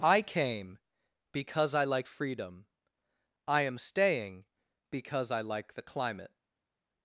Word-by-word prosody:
I 195 +7 +8
came, 115 - -1 0.5
because 150 +1 +1
I 145 - +6
like 130 -2 +1
freedom; 115 -10 -6 0.8
I 145 0 +6
am 130 -3 -2
staying 110 - +2 0.5
because 135 -1 -2
I 115 - 0
like 110 -1 -6
the - - -9
climate. - - -4
130 Hz, 120 wpm, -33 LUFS, 110-150 Hz, 0.8 s, I